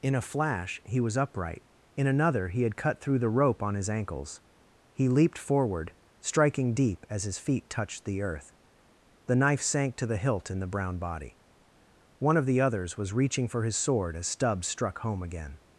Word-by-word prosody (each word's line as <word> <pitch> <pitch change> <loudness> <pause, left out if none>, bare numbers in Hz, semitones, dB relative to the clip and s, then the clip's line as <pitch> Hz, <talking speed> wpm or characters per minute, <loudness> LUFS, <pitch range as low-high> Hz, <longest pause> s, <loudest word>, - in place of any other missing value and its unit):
In 135 0 +1
a 130 - +1
flash 140 - -2
he 125 +5 -2
was 115 0 0
upright; 95 -11 -3 0.3
in 140 -1 +1
another 140 - +3
he 125 +8 -1
had 115 -3 0
cut 155 - -1
through 135 -2 +1
the 120 -2 +2
rope 125 -1 +3
on 105 0 -1
his 100 0 -2
ankles. 95 -10 -5 0.5
He 135 - +1
leaped 150 +7 +5
forward, 120 -13 0 0.3
striking 140 -5 +3
deep 115 -6 +1
as 105 -1 -3
his 100 -3 -4
feet 135 -5 -2
touched - - -6
the 100 0 -3
earth. 80 -6 -6 0.7
The 125 - +3
knife 140 +2 +4
sank 140 -5 +1
to 125 - -2
the 115 -1 -1
hilt 125 -4 -1
in 95 - -4
the 95 -1 -6
brown 95 -3 -3
body. 85 -3 -8 0.8
One 155 +4 +5
of 150 - +2
the 130 0 +4
others 100 -10 0
was 100 -2 -5
reaching 130 +1 +2
for 120 0 -3
his 110 -2 0
sword 95 - +1
as 85 +1 -5
Stubbs 105 -6 0
struck 115 -2 -2
home 105 -5 -4
again. 80 -4 -10
115 Hz, 200 wpm, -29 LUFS, 95-135 Hz, 0.8 s, leaped